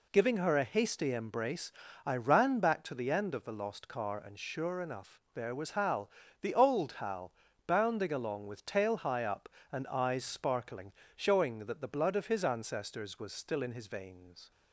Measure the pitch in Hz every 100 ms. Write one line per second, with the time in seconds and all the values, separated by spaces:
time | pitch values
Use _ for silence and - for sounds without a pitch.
0 | _ 202 220 220 180 147 127 214 226 -
1 | 147 120 110 117 113 170 - - - -
2 | - 127 117 165 269 254 170 156 - 127
3 | 123 170 202 135 120 107 104 - - 127
4 | 104 104 107 101 - - 165 180 170 107
5 | 98 - _ - 117 127 156 208 202 117
6 | 101 - - _ 208 214 269 247 143 -
7 | 104 92 90 _ _ _ - 180 226 226
8 | 185 143 113 104 101 104 - 202 214 226
9 | 147 123 110 98 - - - 131 135 131
10 | 127 131 - - 147 127 - 104 98 _
11 | - - - 196 147 110 107 135 131 147
12 | 165 196 - 220 175 117 110 113 101 117
13 | 104 - 104 - - 156 123 120 104 104
14 | 92 90 90 87 - _ _